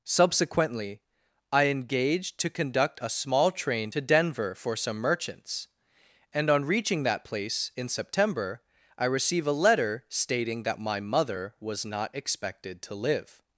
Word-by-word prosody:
Subsequently 160 Hz, -, +3 dB, 0.5 s
I 140 Hz, +1 st, +6 dB
engaged 140 Hz, +6 st, 0 dB
to 170 Hz, -, +2 dB
conduct 140 Hz, -3 st, 0 dB
a 115 Hz, -, -4 dB
small 135 Hz, +8 st, +3 dB
train 110 Hz, -12 st, -2 dB
to 150 Hz, -, -3 dB
Denver 155 Hz, +3 st, +2 dB
for 115 Hz, -, -5 dB
some 115 Hz, -1 st, -1 dB
merchants, -, -, -2 dB, 0.6 s
and 150 Hz, 0 st, +1 dB
on 145 Hz, -1 st, +4 dB
reaching 195 Hz, -2 st, +1 dB
that 125 Hz, -, 0 dB
place 110 Hz, 0 st, -2 dB
in 125 Hz, -1 st, -6 dB
September, 195 Hz, +9 st, -1 dB, 0.4 s
I -, -, 0 dB
receive 145 Hz, +6 st, +2 dB
a 145 Hz, -, +3 dB
letter 145 Hz, -, +3 dB
stating 115 Hz, -2 st, -1 dB
that -, -, -2 dB
my 105 Hz, -2 st, -3 dB
mother 100 Hz, -, -1 dB
was 110 Hz, -1 st, -4 dB
not 105 Hz, 0 st, -5 dB
expected 90 Hz, -1 st, -5 dB
to 105 Hz, -, -9 dB
live. 100 Hz, -, -3 dB
130 Hz, 145 wpm, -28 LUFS, 110-160 Hz, 0.6 s, I